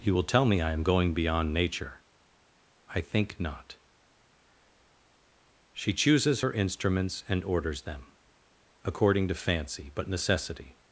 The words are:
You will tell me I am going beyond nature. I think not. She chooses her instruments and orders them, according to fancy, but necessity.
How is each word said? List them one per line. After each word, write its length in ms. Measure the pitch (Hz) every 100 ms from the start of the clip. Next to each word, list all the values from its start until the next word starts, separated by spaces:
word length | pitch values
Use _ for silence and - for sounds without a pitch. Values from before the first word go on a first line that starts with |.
You 120 | 104
will 100 | 90
tell 220 | 90 123 131
me 160 | 98
I 100 | 80
am 100 | 80
going 320 | 82 92 90
beyond 380 | 80 80 82 80
nature. 500 | 80 87 - - - _ _ _ _ _ _ _ _ -
I 80 | 95
think 360 | - 113 104 -
not. 380 | 82 73 - - _ _ _ _ _ _ _ _ _ _ _ _ _ _ _ _ _ _ _
She 180 | - -
chooses 500 | 95 143 147 151 127
her 120 | 127
instruments 720 | 110 95 - 101 92 95 - -
and 160 | 92
orders 380 | 95 87 78 80
them, 320 | - 73 69 _ _ _ _ _ _ _
according 440 | - - 104 98 95
to 60 |
fancy, 580 | 85 - 85 73 - 71
but 140 | - 85
necessity. 680 | 92 - 92 - - - - _